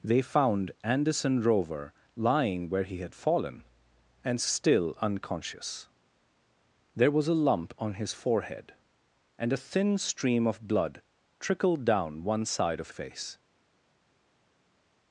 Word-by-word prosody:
They 120 +4 +4
found 115 - +2
Anderson 135 +1 +2
Rover 85 -10 +1 0.2
lying 90 -2 +1
where 95 +1 0
he 95 -1 -8
had 90 -1 -9
fallen, - - -1 0.6
and 120 -1 0
still 85 -7 +3
unconscious. 100 -3 -5 1.1
There 120 +5 +6
was 150 0 +2
a 165 -1 +3
lump 110 - +2
on 110 -3 -4
his 105 0 -4
forehead, - - -2 0.6
and 115 +2 -1
a 135 0 -2
thin 195 +7 +1
stream 120 -9 +1
of 110 -1 -3
blood - - 0 0.4
trickled 180 -7 +1
down 80 -8 +1
one 110 +3 0
side - - 0
of - - -9
face. - - -9
115 Hz, 125 wpm, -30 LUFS, 95-135 Hz, 1.1 s, There